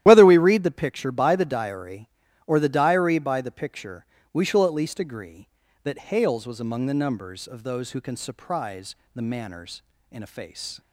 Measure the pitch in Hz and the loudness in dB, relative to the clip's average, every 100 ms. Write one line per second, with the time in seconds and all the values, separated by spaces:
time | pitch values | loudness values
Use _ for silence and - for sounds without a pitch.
0 | 202 220 190 175 175 214 175 - 143 - | 10 10 12 8 6 2 -2 -4 -8 -6
1 | 135 127 135 185 160 123 107 95 90 98 | -8 0 0 0 -2 -4 -6 -8 -12 -16
2 | 113 _ _ _ - 156 147 147 151 185 | -20 _ _ _ -2 0 2 2 2 2
3 | 175 165 139 131 127 - 147 - 104 87 | 0 -2 -2 -6 -6 -12 -12 -12 -18 -18
4 | _ _ _ 151 185 208 185 151 147 - | _ _ _ -4 0 2 2 0 -6 -8
5 | 170 113 90 82 104 _ _ _ 143 135 | -10 -10 -14 -20 -20 _ _ _ -10 -10
6 | - 214 214 117 117 113 117 117 131 143 | -4 -2 0 -2 -8 -8 -6 -4 -4 -2
7 | 143 107 92 92 - 120 120 123 123 135 | -2 -6 -10 -16 -16 -14 -10 -8 -8 -10
8 | - 120 - 120 - 175 113 95 95 - | -10 -12 -12 -16 -10 -8 -8 -12 -16 -20
9 | _ 123 113 120 107 87 87 - _ _ | _ -10 -8 -8 -12 -16 -18 -20 _ _
10 | _ 117 104 - 87 - - - _ | _ -18 -16 -16 -16 -16 -16 -18 _